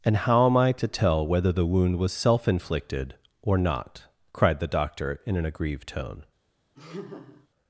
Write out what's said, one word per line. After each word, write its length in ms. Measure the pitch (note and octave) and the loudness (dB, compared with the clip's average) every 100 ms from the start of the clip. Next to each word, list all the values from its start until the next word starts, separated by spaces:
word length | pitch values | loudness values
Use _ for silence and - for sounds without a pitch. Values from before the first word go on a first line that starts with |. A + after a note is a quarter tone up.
"And 140 | - G#2+ | 0 0
how 300 | - A#2 B2+ | 2 4 4
am 100 | B2+ | 4
I 140 | B2+ | 2
to 160 | B2+ A2+ | 0 -4
tell 380 | - F#2+ D#2+ | 0 2 2
whether 260 | D#2 F2 F2+ | 2 2 2
the 140 | F2 | 2
wound 320 | E2+ F#2 F#2 F2 | 2 2 2 2
was 140 | F#2 | -2
self 360 | - B2 A#2+ - | 0 2 2 2
inflicted, 680 | F2+ - D2+ - C#2 C2 - _ _ | -2 -2 -6 -4 -8 -8 -12 _ _
or 120 | G#2+ F#2+ | 0 2
not?" 460 | F2 C2 - - - _ _ | 2 -2 -6 -20 -20 _ _
cried 260 | - F#2+ D2 | 2 2 2
the 60 | |
doctor 560 | E2 E2 D2+ - C#2+ C#2+ - | -2 -2 -2 -4 -6 -6 -4
in 80 | |
an 100 | F#2 | -2
aggrieved 420 | D#2+ - D#2 C#2 - | -4 -4 -6 -6 -10
tone. 380 | - - G1+ - _ _ _ _ C#3 D#3 F3 E3+ G3 - - _ _ | -10 -10 -14 -18 _ _ _ _ -20 -16 -14 -14 -18 -20 -20 _ _